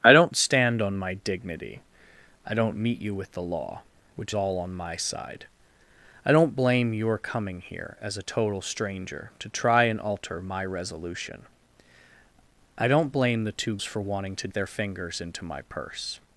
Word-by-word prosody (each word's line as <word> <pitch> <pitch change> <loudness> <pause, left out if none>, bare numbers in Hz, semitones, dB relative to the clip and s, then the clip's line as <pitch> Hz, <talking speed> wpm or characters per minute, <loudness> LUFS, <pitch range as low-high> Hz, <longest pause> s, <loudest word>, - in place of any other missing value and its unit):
I - - +14
don't 170 +3 +9
stand 120 -4 +5
on 100 -1 0
my 95 0 -4
dignity; 90 -4 -6 0.6
I 105 - -3
don't 110 -2 +1
meet 120 +2 0
you 105 0 -5
with 95 0 -8
the 90 - -5
law, 85 0 -6 0.3
which - - -7
all 95 -2 0
on 90 +1 -6
my 85 -1 -7
side; - - -4 0.8
I - - +6
don't 155 0 +7
blame 125 -3 +4
your 110 0 0
coming 100 -6 -5
here, - - -11
as 105 0 -5
a 100 - -8
total 105 -4 -1
stranger, 95 -2 -6
to - - -9
try 120 0 +6
and 110 -2 +1
alter 100 -5 -5
my 95 0 -4
resolution; 85 -2 -7 1.4
I 115 - +2
don't 145 +2 +5
blame 120 -5 +2
the 105 - -6
two 110 -3 -1
for 105 - -4
wanting 100 -1 -5
to - - -5
their 100 -2 -2
fingers 95 -5 -5
into 85 0 -9
my - - -8
purse. - - -7
100 Hz, 170 wpm, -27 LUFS, 95-115 Hz, 1.4 s, I